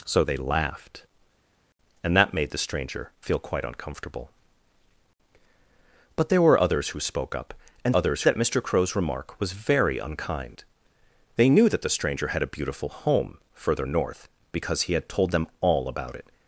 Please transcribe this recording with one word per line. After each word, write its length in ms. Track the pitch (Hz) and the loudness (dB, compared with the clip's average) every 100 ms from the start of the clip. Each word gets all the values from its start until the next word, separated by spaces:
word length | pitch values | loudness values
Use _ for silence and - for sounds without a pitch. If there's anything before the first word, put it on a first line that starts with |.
So 180 | - 92 | 2 2
they 140 | 73 69 | 2 -2
laughed. 640 | 65 76 71 - - - _ _ _ _ _ _ _ _ _ _ | -2 0 -2 -6 -20 -20 _ _ _ _ _ _ _ _ _ _
And 140 | 87 90 | 2 4
that 180 | 101 | 4
made 160 | 85 73 | 0 -4
the 80 | - | -4
stranger 520 | - 76 67 - - _ | -6 -6 -6 -10 -12 _
feel 200 | - 82 | -4 -4
quite 260 | - 73 | -2 -6
uncomfortable. 680 | 62 - - 73 - 62 - _ _ _ _ _ _ _ _ _ _ _ _ _ _ _ _ _ _ | -6 -10 -12 -12 -10 -12 -14 _ _ _ _ _ _ _ _ _ _ _ _ _ _ _ _ _ _
But 140 | - 156 | -4 2
there 140 | 185 | 6
were 180 | 165 131 | 6 6
others 280 | 87 76 - | 4 2 -2
who 120 | 78 | -6
spoke 340 | - - 67 | -4 -4 -4
up 180 | 64 - - - _ | -8 -10 -16 -18 _
and 120 | 127 | 0
others 280 | 92 82 73 | 2 2 2
that 120 | 151 - | 2 2
Mister 240 | 117 127 | 0 0
Crow's 340 | - 98 92 | 0 0 2
remark 440 | 101 80 65 - - | 0 -2 -4 -10 -6
was 140 | 95 | -6
very 460 | 98 110 143 87 64 | -4 0 2 2 -2
unkind. 640 | 60 - - 76 62 55 - _ _ _ _ _ _ - | -6 -8 -6 -6 -8 -14 -20 _ _ _ _ _ _ 2
They 120 | 127 | 6
knew 200 | 156 233 | 8 6
that 120 | - | 4
the 80 | 78 | -2
stranger 400 | - 78 69 71 | -2 -2 -2 -4
had 140 | 76 | -2
a 40 | 71 | -4
beautiful 420 | - 67 - 73 | -4 -6 -4 -8
home, 480 | - 151 135 55 - _ | -4 0 0 0 -12 _
further 320 | - - 73 | -6 -2 -2
north, 440 | 67 80 65 - - _ _ | 0 -2 -2 -8 -20 _ _
because 300 | 85 - 80 | -6 -4 -4
he 120 | - | 0
had 140 | 82 - | -2 -2
told 240 | - 92 | 0 2
them 160 | 85 80 _ | 2 -2 _
all 280 | 92 78 65 | 2 2 -2
about 280 | 69 64 - | -6 -8 -12
it. 180 | - _ | -18 _